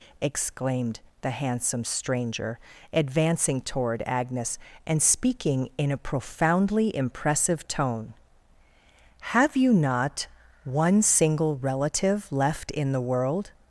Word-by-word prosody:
exclaimed 125 -3 -2 0.2
the - - -3
handsome 125 -2 -2
stranger, 115 -3 -3 0.3
advancing 160 -1 +1
toward 120 -3 -3
Agnes, 125 -2 -3 0.3
and 160 -1 +1
speaking 155 - +3
in 145 -2 0
a 140 - -2
profoundly 185 - 0
impressive 150 +5 0
tone. 115 -6 -3 1.2
"Have 290 +5 +5
you 260 -1 +5
not 140 - +2 0.4
one 160 +9 +3
single 155 -5 +5
relative 150 +10 -1
left 140 +1 -1
in 140 -1 -2
the 130 -1 -1
world? 130 +10 -2
140 Hz, 105 wpm, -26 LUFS, 125-160 Hz, 1.2 s, Have